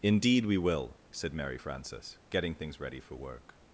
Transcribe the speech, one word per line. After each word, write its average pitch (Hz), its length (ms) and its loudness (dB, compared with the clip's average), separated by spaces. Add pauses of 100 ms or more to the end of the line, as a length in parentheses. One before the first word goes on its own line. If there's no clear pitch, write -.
"Indeed 110 440 6
we 101 100 4
will!" 80 400 0 (140)
said 82 200 -6
Mary 69 280 -6
Frances, 67 600 -10 (100)
getting 85 260 0
things 76 240 -10
ready 65 220 -8
for 65 160 -14
work. 64 420 -12 (180)